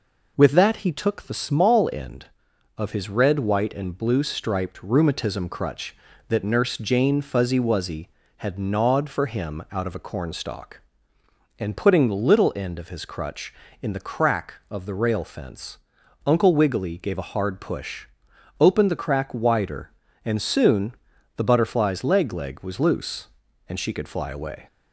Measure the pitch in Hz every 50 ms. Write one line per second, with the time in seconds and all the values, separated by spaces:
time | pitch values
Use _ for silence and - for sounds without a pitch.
0 | _ _ _ _ _ _ _ - 143 127 131 165 190 214 220 - - 185 147 -
1 | - 202 - - - - 123 - - - 143 151 180 214 240 226 165 - - 71
2 | 67 64 - 67 - - _ _ _ _ _ _ _ _ _ - 107 98 - 104
3 | 92 107 98 113 127 143 151 151 120 104 104 101 101 - - - 95 92 90 -
4 | 113 117 123 135 147 - - - - 113 104 95 92 90 _ - - 98 113 147
5 | 160 151 135 - - 107 95 104 90 85 - - 95 78 60 - - - - -
6 | - - - - _ _ 113 107 95 104 117 120 123 - - - 110 - 127 123
7 | 131 139 143 143 139 - - 123 123 120 131 127 123 113 110 98 90 92 82 78
8 | 85 _ _ _ _ _ _ _ - 104 87 98 98 98 101 107 113 123 131 139
9 | 147 143 - - 143 123 107 107 85 78 76 78 - _ 95 95 92 90 87 -
10 | - - - 98 87 82 78 - - - 58 - - _ - - _ _ _ _
11 | _ _ _ _ _ _ _ _ _ _ _ _ 110 104 104 - - 202 190 165
12 | 135 113 101 98 110 135 202 233 196 151 - 98 98 92 85 82 85 - 90 80
13 | - - - - 80 71 - - - - _ - - - - _ - 110 92 95
14 | - - - - 160 147 110 85 - - - - _ _ 104 101 92 101 95 95
15 | 117 120 113 95 80 - - - 69 64 52 - - - - _ _ _ _ _
16 | _ _ _ _ _ 143 156 170 - 185 165 147 156 143 117 104 92 85 85 90
17 | - 98 95 87 90 - - 104 98 101 95 - - - 92 71 71 - - -
18 | - - _ _ _ _ _ _ - - _ _ 147 185 - 214 208 196 170 -
19 | - - 139 135 135 - - 117 110 117 113 110 101 87 76 - - - _ _
20 | _ _ _ _ _ 117 107 107 - - - 277 262 180 117 98 98 113 - _
21 | _ _ _ _ _ _ _ - 113 104 123 120 113 - - 120 107 98 95 90
22 | - 135 185 202 165 113 98 85 71 67 69 - - 95 92 120 143 170 135 -
23 | - - - - - _ _ _ _ _ _ _ _ - 98 95 - 110 107 -
24 | 76 - - 92 73 69 69 71 76 76 57 - - _ _ _ _ _